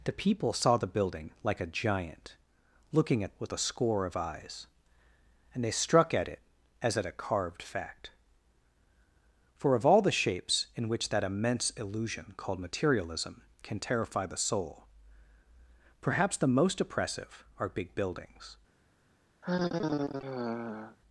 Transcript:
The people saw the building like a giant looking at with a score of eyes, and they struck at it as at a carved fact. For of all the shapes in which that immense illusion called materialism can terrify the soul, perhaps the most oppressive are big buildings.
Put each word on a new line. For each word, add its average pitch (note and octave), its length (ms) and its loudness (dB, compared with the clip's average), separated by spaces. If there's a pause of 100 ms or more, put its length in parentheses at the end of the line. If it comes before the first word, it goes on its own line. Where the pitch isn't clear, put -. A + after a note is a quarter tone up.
The - 80 -2
people F#3 400 0
saw A#2+ 260 4
the G#2+ 100 0
building F2 420 0 (140)
like G#2 180 0
a F2+ 60 -2
giant F#2 680 -2 (580)
looking D3 300 4
at - 160 -6
with A2 140 -6
a E2+ 40 -4
score G#2+ 480 0
of F2+ 120 -4
eyes, - 500 -8 (840)
and B2 100 -2
they A2+ 80 0
struck - 420 6
at F2+ 140 0
it D2+ 120 -12 (420)
as A#2 160 0
at F#2+ 80 0
a E2+ 60 -6
carved F#2+ 520 -4
fact. - 460 -10 (1500)
For C3+ 200 4
of A2 100 0
all G3 160 8
the F#3 100 4
shapes - 640 0
in A2+ 140 -2
which A2+ 180 -2
that G#2 160 2
immense G#2+ 480 0
illusion G#2+ 640 -6
called F#2 240 -6
materialism F2 840 0 (200)
can G#2 160 -6
terrify G#2+ 460 -2
the E2 100 -10
soul, - 520 -4 (1120)
perhaps D#3 340 0
the D3 120 2
most C#3+ 340 4
oppressive - 640 -4 (140)
are G2 100 -2
big F#2 260 -6
buildings. - 640 -6 (2500)